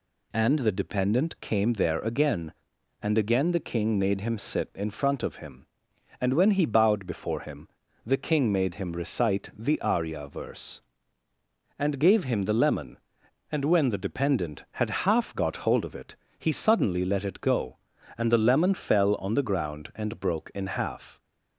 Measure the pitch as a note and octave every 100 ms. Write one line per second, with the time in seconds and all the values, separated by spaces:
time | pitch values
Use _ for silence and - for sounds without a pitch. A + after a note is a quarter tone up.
0 | _ _ _ A2 A2+ D3+ A#2 F#2+ F#2 G2+
1 | G2 A#2 E3 - - G2+ A2 G2+ F2 D#2+
2 | A#2 A#2 D3 F#2+ D#2+ _ _ _ _ _
3 | G#2 G#2+ G#2 A#2+ E3 E3+ - A#2 G#2+ G#2
4 | G2 G2 A2 A2+ - F2+ D#2+ - G#2 -
5 | C#3 C#3 F#2 - D2+ C2 - _ _ _
6 | _ - B2+ C3+ G3+ F#3+ D3+ A2 A2 G#2
7 | F2+ E2 - D#2 - C#2+ - _ _ _
8 | A2+ C3+ - D#3 A#2+ G2 F#2+ - F2+ E2+
9 | E2+ - A#2 G2 - - A#2 D#3 A2 F2+
10 | E2 D#2 C#2+ D#2 C#2 - - - _ _
11 | _ _ _ _ _ _ _ - D3 C#3
12 | D#3+ G#3+ C3 A2 F#2+ A2 D3 G2 C2 B1+
13 | _ _ _ _ _ D3 C#3+ E3+ C#3 G2+
14 | F#2 - C#3 B2 E2 D2+ - - A2 -
15 | F#3 A#3 - G#2+ E2 - - A#2+ E2+ C2
16 | - - _ _ E3 C#3+ - A3 A#2 F2+
17 | F#2 G2 F#2+ - C3 A2+ B1+ - _ _
18 | - - A#2 A2+ A2 C#3 F#3 F#3+ - G#2
19 | G2+ G#2 G2 A#2+ B2 F#2 D2+ D2+ D2 -
20 | G#2+ - F#2+ D#2+ - G2 F#2+ - F#2+ B1+
21 | - - _ _ _